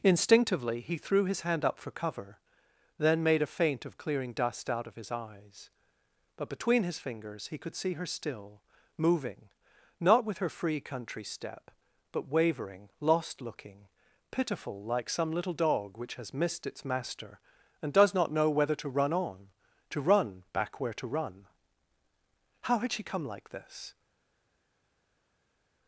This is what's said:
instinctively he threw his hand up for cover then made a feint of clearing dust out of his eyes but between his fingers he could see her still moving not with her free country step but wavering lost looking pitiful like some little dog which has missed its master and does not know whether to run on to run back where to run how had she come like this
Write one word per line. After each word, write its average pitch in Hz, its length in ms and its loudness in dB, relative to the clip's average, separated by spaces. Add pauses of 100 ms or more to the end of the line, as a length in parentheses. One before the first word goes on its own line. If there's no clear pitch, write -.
instinctively 165 760 6
he 156 160 -4
threw 196 280 2
his 190 160 -2
hand 170 220 0
up 135 160 2
for - 120 -10
cover 101 460 -6 (600)
then 160 260 4
made 160 180 4
a 147 60 2
feint 151 380 0
of 131 120 -12
clearing 131 360 -4
dust 120 360 -2
out 120 180 -2
of 104 80 -16
his 113 160 -10
eyes 107 580 -10 (680)
but 143 120 -6
between 233 340 2
his 175 140 -4
fingers 107 520 -10
he 151 100 -8
could - 160 -10
see 185 180 -4
her 160 140 -6
still 104 540 -8 (360)
moving 151 520 0 (500)
not 214 260 6
with 202 140 -6
her 175 100 0
free 156 300 -2
country 120 440 -8
step - 460 -12 (420)
but 139 200 -6
wavering 120 580 0 (100)
lost 156 440 2
looking 104 460 -12 (440)
pitiful 127 500 -4
like 117 280 -2
some 160 220 -2
little 170 220 -2
dog 123 460 0
which 120 160 -8
has - 180 -12
missed 160 360 -2
its - 180 -10
master 120 540 -6 (420)
and 147 100 -4
does 196 220 8
not 180 180 2
know 156 200 4
whether 147 240 2
to 143 140 -8
run 143 240 2
on 101 340 -4 (420)
to 151 100 -4
run 135 440 4 (100)
back - 260 -2
where 120 140 -2
to - 140 -8
run 110 380 -6 (1160)
how 240 160 2
had 226 140 -2
she - 100 -6
come 170 240 -4
like 101 240 -10
this - 460 -14 (1900)